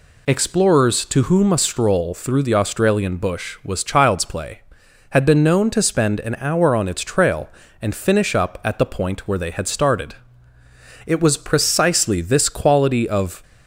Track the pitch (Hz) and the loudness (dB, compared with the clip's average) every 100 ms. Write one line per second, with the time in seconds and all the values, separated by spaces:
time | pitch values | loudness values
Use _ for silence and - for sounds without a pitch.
0 | _ - - 135 - 175 190 156 127 - | _ -8 -4 -2 -2 2 4 6 4 0
1 | - 139 - 185 202 165 - - 110 92 | 0 0 2 2 4 2 -2 0 2 2
2 | 85 87 - 135 135 104 98 - 110 107 | -2 -6 -2 -2 2 0 0 2 2 2
3 | 98 90 95 85 - - - 92 - 143 | -2 -4 -4 -6 -10 -12 -8 -8 -2 2
4 | 135 92 - 82 67 - - - _ _ | 2 0 -4 -8 -12 -16 -20 -20 _ _
5 | _ 139 135 151 151 180 220 220 190 - | _ 0 4 4 4 2 2 0 0 0
6 | 107 104 113 117 139 165 165 120 95 90 | 0 -2 -6 -6 -4 0 2 2 -2 -6
7 | - - 165 80 80 - - - 110 - | -6 0 0 0 -8 -18 -20 -8 -6 -2
8 | - 202 196 113 90 - 110 - 127 - | 0 0 0 0 -2 -4 -8 -2 -4 -2
9 | 92 95 - 95 85 - 98 - 143 107 | -4 -4 -4 -4 -4 -6 -6 -2 0 0
10 | 73 - - - - _ - - - - | -6 -16 -20 -20 -20 _ -20 -20 -20 -20
11 | - 160 165 - - 151 - - 165 165 | -4 2 2 0 -2 0 0 2 2 0
12 | - 95 85 139 - - 151 143 139 123 | 0 -2 0 0 0 0 2 4 2 0
13 | 117 104 92 - - - | 0 -2 -2 -8 -20 -20